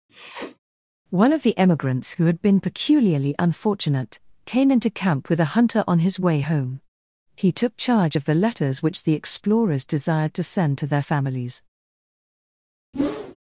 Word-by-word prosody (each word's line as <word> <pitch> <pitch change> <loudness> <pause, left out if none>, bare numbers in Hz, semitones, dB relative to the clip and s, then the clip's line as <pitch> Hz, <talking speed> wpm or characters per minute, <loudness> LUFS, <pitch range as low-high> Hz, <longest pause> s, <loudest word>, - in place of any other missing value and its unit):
One 210 +9 +4
of 315 -3 0
the 225 -5 +1
emigrants 140 -9 +1
who 170 - 0
had 170 +1 +1
been 200 -2 +4
peculiarly 180 - +1
unfortunate, 165 - -2 0.3
came 270 +4 +2
into 230 -2 +2
camp 175 -9 -3
with 170 0 0
a 165 -4 0
hunter 225 -2 +2
on 175 - +2
his 185 +3 0
way 170 -5 +1
home. 140 -3 -3 0.6
He 185 -4 +1
took 240 +8 -2
charge 200 - +1
of 155 - -1
the 155 +1 0
letters 165 - -1
which 155 - +1
the 160 - +1
explorers 195 - +1
desired 155 0 -1
to 180 -3 -1
send 155 -7 +1
to 150 - -2
their 145 0 -1
families. 135 -4 -4
170 Hz, 150 wpm, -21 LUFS, 145-205 Hz, 0.6 s, One